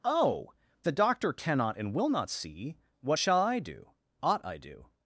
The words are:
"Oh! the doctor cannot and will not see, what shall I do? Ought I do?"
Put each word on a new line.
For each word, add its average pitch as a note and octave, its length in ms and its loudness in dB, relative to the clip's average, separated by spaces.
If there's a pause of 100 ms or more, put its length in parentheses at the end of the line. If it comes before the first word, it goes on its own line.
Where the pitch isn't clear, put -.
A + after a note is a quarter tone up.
"Oh! A#3 500 2 (280)
the E3+ 100 0
doctor G#3 420 2
cannot B2+ 440 0
and G#2 160 -4
will A#3 160 0
not D#3 200 -2
see, F2+ 480 -10 (240)
what C#3+ 180 0
shall F3+ 240 4
I A#3 180 0
do? D#2 320 -12 (320)
Ought F3+ 240 0
I F2 120 -8
do?" C#2+ 300 -16 (180)